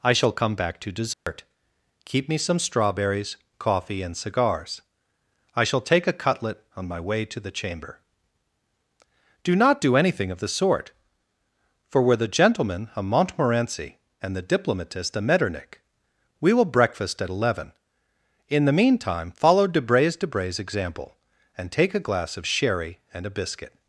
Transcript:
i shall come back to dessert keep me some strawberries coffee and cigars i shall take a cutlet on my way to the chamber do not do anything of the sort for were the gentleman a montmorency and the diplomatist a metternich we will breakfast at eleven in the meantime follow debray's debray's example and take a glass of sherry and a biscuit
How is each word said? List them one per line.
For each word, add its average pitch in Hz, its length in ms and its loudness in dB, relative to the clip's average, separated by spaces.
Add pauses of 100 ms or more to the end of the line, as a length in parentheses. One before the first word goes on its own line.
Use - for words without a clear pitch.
i 123 100 4
shall 120 180 4
come 107 240 0
back 87 260 -4
to 101 100 -8
dessert 107 520 -6 (600)
keep 131 220 -2
me 156 120 -2
some 175 180 0
strawberries 101 800 0 (200)
coffee 95 440 -2
and 85 140 -8
cigars 104 640 -2 (720)
i 117 100 0
shall 127 180 0
take 175 260 2
a 175 100 -2
cutlet 113 460 -2 (100)
on 92 140 -10
my 85 120 -6
way 107 260 -2
to - 140 -12
the 98 120 -10
chamber - 480 -10 (1400)
do 180 100 2
not 269 280 4
do 131 160 6
anything 120 340 2
of 87 80 -8
the 104 80 -4
sort - 440 0 (1000)
for 131 120 2
were 123 140 4
the 110 200 -4
gentleman 113 600 2
a 104 60 -4
montmorency 117 960 -2 (240)
and 95 120 -6
the 92 140 -6
diplomatist 95 680 -2
a 101 40 -2
metternich 110 600 -2 (580)
we 190 140 4
will 208 220 2
breakfast 113 440 2
at 92 80 -4
eleven 95 460 -4 (720)
in 147 160 2
the 143 160 4
meantime 95 520 2
follow 190 360 4
debray's 147 480 2
debray's 95 420 -4
example 95 600 -6 (400)
and 90 120 -8
take 185 240 2
a 202 120 -4
glass 90 320 -2
of 87 100 -10
sherry 90 520 -2 (120)
and 90 140 -10
a 101 100 -8
biscuit - 380 -8 (140)